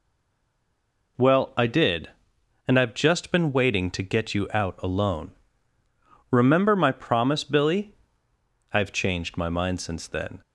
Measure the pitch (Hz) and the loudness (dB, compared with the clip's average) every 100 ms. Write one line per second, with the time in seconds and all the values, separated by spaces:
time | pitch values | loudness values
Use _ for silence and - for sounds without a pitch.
0 | _ _ _ _ _ _ _ _ _ _ | _ _ _ _ _ _ _ _ _ _
1 | _ - 127 135 - - 120 156 135 85 | _ 2 4 4 0 -2 0 2 0 0
2 | 80 _ _ _ _ _ - 127 123 - | -8 _ _ _ _ _ 2 2 2 2
3 | 147 175 - 180 160 131 127 101 90 - | 2 2 0 0 0 2 2 0 -2 -4
4 | 95 113 110 101 95 107 95 - 92 92 | -2 -2 -2 -4 -2 -2 -4 -4 -4 -2
5 | 104 80 78 _ _ _ _ _ _ _ | -2 -2 -8 _ _ _ _ _ _ _
6 | _ _ _ 123 123 165 202 208 143 - | _ _ _ 2 4 4 2 2 0 -2
7 | - 117 123 147 - 143 147 190 208 _ | -2 0 2 -2 -2 0 0 -2 -6 _
8 | _ _ _ _ _ _ _ 104 98 - | _ _ _ _ _ _ _ -2 -2 -4
9 | 101 87 85 - 85 85 90 92 - 82 | -4 -4 -6 -6 -4 -2 -2 -4 -6 -10
10 | - 76 - - _ | -8 -8 -8 -14 _